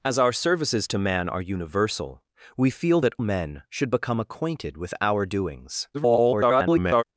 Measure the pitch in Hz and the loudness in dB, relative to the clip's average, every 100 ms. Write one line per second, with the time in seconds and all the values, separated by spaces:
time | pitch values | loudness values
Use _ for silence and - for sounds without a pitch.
0 | 139 127 123 120 170 175 151 113 - 101 | 0 2 2 2 0 0 0 -2 -2 -2
1 | 98 92 90 92 90 95 82 98 107 - | 0 0 -2 -4 -4 -6 -2 0 0 -2
2 | 71 65 _ _ - - 131 - 170 170 | -8 -10 _ _ -14 0 0 0 2 2
3 | 127 - 107 95 78 71 _ - 131 120 | 2 0 -2 -2 -4 -8 _ -6 -2 -2
4 | - 113 110 - 160 160 76 78 87 - | -2 -4 -4 -6 -6 -4 -8 -8 -10 -2
5 | 104 104 95 98 90 65 64 - - 143 | 0 0 0 -2 -2 -6 -12 -12 -10 -2
6 | 123 117 120 110 120 131 180 170 90 117 | 2 4 4 4 4 4 2 0 2 2
7 | 117 | 0